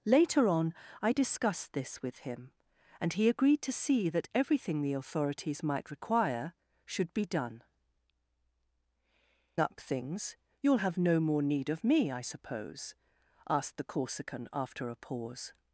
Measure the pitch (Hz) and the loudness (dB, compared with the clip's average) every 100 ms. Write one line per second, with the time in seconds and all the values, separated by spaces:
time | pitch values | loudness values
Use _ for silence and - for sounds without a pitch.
0 | 214 262 339 302 226 165 165 - - - | 6 6 6 4 4 4 2 -4 -20 -2
1 | 214 - 135 - - - - 143 123 - | 0 2 0 0 -2 -2 -6 -8 -8 -8
2 | 127 - 139 123 127 _ _ _ _ - | -8 -8 -10 -10 -12 _ _ _ _ -4
3 | 170 175 220 233 269 294 - - - 262 | -2 4 2 6 4 4 2 -6 0 2
4 | 175 160 - 254 277 302 - 151 143 139 | 2 0 0 -2 0 0 0 -2 0 -2
5 | - 160 147 143 156 143 151 143 - 147 | -4 -2 -2 -2 -6 -4 -2 -2 -6 -12
6 | - 226 185 120 147 - _ _ - - | 0 2 2 -2 -6 -10 _ _ -10 -4
7 | 175 - 208 165 123 113 _ _ _ _ | -2 -2 -2 -2 -2 -8 _ _ _ _
8 | _ _ _ _ _ _ _ _ _ _ | _ _ _ _ _ _ _ _ _ _
9 | _ _ _ _ _ - 156 - - 131 | _ _ _ _ _ -2 -2 -2 -6 -4
10 | 127 190 - - _ _ 277 262 190 175 | -4 -8 -8 -14 _ _ 2 4 2 2
11 | 175 165 156 151 143 143 135 160 220 320 | 4 4 4 2 2 0 0 0 2 4
12 | 175 123 123 - - 117 107 135 - - | 2 -2 -8 -12 -8 -8 -6 -10 -14 -16
13 | _ _ _ _ - 147 - - 143 - | _ _ _ _ -2 -2 -2 -10 -6 -4
14 | 131 - - 123 117 143 131 - 123 113 | -4 -6 -8 -8 -8 -6 -6 -6 -8 -8
15 | - 123 117 127 - _ _ | -10 -8 -8 -10 -16 _ _